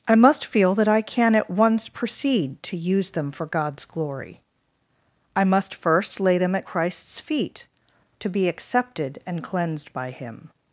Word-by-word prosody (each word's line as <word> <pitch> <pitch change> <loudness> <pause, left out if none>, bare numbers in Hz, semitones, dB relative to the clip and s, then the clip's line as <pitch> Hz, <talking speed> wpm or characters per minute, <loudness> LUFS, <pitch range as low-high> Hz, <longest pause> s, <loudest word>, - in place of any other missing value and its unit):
I 225 - +6
must 260 +6 +7
feel 190 -3 +3
that 215 0 +3
I 215 +1 +5
can 230 0 +3
at 215 - +2
once 225 +4 +3
proceed 235 - -2
to 185 - -5
use 190 +2 0
them 150 -5 -4
for 165 +3 -7
God's 150 -2 -3
glory. 145 -4 -8 0.9
I 195 - +4
must 195 0 +2
first 170 +5 +1
lay 185 -2 +4
them 180 +1 +1
at 195 - -3
Christ's 170 -1 -2
feet, 310 - -4 0.5
to 210 - -4
be 185 -1 +1
accepted 170 - -2
and 175 -2 -6
cleansed 160 -5 -4
by 130 -1 -6
Him. 125 -3 -13
185 Hz, 170 wpm, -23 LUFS, 160-215 Hz, 0.9 s, must